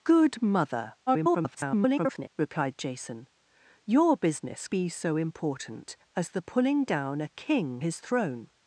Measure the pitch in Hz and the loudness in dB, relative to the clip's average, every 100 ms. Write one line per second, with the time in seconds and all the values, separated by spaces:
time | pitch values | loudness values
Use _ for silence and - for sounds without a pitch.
0 | - 330 311 - 214 196 151 117 110 - | 6 6 6 4 2 2 2 -2 -6 -6
1 | - 262 226 208 156 - 143 226 254 277 | 0 2 4 2 0 -4 -2 2 2 2
2 | 214 - - - 151 - 139 - 139 127 | 0 -4 -12 -4 -2 0 -2 -2 -8 -8
3 | - 113 135 _ _ _ _ _ - 247 | -10 -12 -14 _ _ _ _ _ 2 4
4 | 339 285 170 151 131 - - 190 180 - | 4 4 2 0 -8 -10 -4 -2 -2 -2
5 | 170 156 160 - 156 127 - 113 - - | -2 0 -2 -4 -4 -4 -10 -12 -14 -20
6 | _ - 170 190 - 247 254 285 262 160 | _ -6 -4 -6 -4 0 2 0 0 -2
7 | 139 143 151 - - 294 147 123 165 - | -2 -4 -6 -10 -2 0 0 -2 -4 -6
8 | - 247 185 120 107 _ | -2 -2 0 -4 -12 _